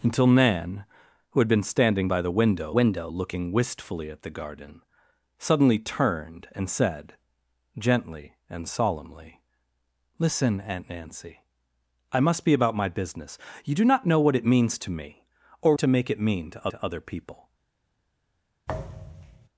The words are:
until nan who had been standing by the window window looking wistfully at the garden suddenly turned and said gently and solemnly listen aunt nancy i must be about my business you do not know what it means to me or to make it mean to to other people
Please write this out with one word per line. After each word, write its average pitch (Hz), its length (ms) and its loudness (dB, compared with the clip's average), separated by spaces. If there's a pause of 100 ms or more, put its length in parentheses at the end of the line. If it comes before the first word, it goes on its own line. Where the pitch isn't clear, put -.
until 127 240 4
nan 101 580 4 (460)
who - 80 2
had 117 80 4
been 107 160 2
standing 98 460 2
by 90 140 0
the 87 100 -2
window 90 400 0
window 92 380 2
looking 87 460 -6
wistfully 90 580 -4
at 73 120 -16
the 82 80 -10
garden 76 500 -14 (580)
suddenly 139 400 4
turned 82 760 -4
and 98 160 -6
said 80 460 -4 (640)
gently 101 560 -2 (160)
and 85 180 -10
solemnly 78 760 -6 (760)
listen 123 420 0
aunt 95 280 -8
nancy 82 520 -14 (720)
i 127 100 2
must 165 240 2
be 160 80 6
about 120 220 4
my 101 140 -2
business 87 500 -8 (260)
you 143 100 -4
do 202 100 2
not 254 220 4
know 160 140 4
what 147 160 4
it 113 80 -2
means 120 340 4
to - 120 -10
me 73 340 -10 (380)
or 151 140 6
to 143 120 0
make 127 220 2
it 104 100 -2
mean 98 300 -2
to - 180 -8
to - 180 -6
other 87 160 -6
people - 480 -14 (2000)